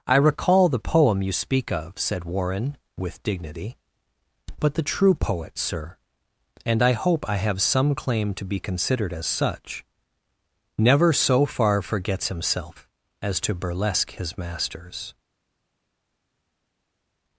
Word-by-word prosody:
"I 130 - +5
recall 155 +6 +5
the 130 -7 -1
poem 125 -7 +3
you 95 0 -2
speak 130 +8 -1
of," 95 +2 -5
said 90 -1 -2
Warren, 95 +10 -3 0.2
with 90 -2 -7
dignity; 95 +2 -6 0.8
"but 150 -1 +1
the 160 - -1
true 190 +5 +4
poet, 85 - -4
sir 80 +1 -4 0.7
and 115 -1 +1
I 125 +1 +6
hope 165 +7 0
I 105 -1 -1
have 100 -1 -1
some 135 +7 +3
claim 110 -7 -2
to 100 - -7
be 95 +1 -3
considered 95 +2 -1
as 80 0 -5
such - - -2 0.9
never 140 +9 +5
so 135 0 +4
far 105 -7 +1
forgets 95 -1 -2
himself 85 -3 -3 0.3
as 95 -4 -1
to 105 - 0
burlesque 90 +2 -1
his 90 -1 -7
masters." 85 0 -6
105 Hz, 130 wpm, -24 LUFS, 90-130 Hz, 0.9 s, I